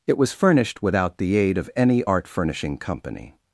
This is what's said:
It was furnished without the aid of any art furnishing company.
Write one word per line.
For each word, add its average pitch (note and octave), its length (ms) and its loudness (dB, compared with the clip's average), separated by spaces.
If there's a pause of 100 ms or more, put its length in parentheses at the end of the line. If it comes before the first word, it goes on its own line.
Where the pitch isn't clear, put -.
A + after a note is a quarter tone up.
It C3+ 100 2
was C3+ 160 0
furnished D#3 480 2
without F#2 380 -2
the G2 160 0
aid F#2+ 240 2
of E2 160 -6
any B2 280 2
art F#2 240 -2
furnishing D#2 500 -4
company. B1+ 580 -10 (180)